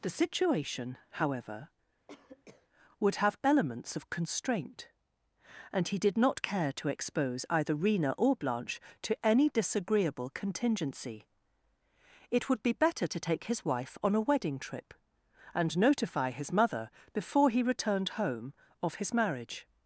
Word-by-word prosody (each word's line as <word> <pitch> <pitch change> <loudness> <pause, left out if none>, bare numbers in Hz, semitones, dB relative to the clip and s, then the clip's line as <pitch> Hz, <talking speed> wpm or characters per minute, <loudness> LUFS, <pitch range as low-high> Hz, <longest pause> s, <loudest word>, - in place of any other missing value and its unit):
The - - -3
situation, 155 - 0
however, 125 -9 -4 1.3
would 200 -1 +2
have 205 +1 +3
elements 270 - +2
of 160 - -8
constraint, 170 +9 -3 0.8
and 185 -4 0
he 200 - -1
did 200 +1 +2
not 260 +4 +3
care 170 -8 0
to 150 - -5
expose 135 -2 -2
either 155 -2 +2
Rena 165 -6 +2
or 255 +7 +4
Blanche 125 - -4 0.2
to 220 - -1
any 260 +8 +6
disagreeable 195 - 0
contingency. 165 - -3 1.0
It 245 +2 +1
would 260 - +1
be 240 - +3
better 315 - +2
to 170 - -4
take 165 0 -2
his 235 0 -3
wife 125 +1 -2
on 205 +1 +3
a 220 - +4
wedding 215 - +1
trip, - - -10 0.6
and 165 -2 0
notify 220 - +3
his 145 +6 -7
mother, 190 - +2 0.2
before 280 +8 +4
he 250 +1 +2
returned 210 -5 0
home, 130 - -3 0.3
of 175 -3 -1
his 205 +3 -4
marriage. 195 - -1
190 Hz, 140 wpm, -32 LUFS, 140-230 Hz, 1.3 s, any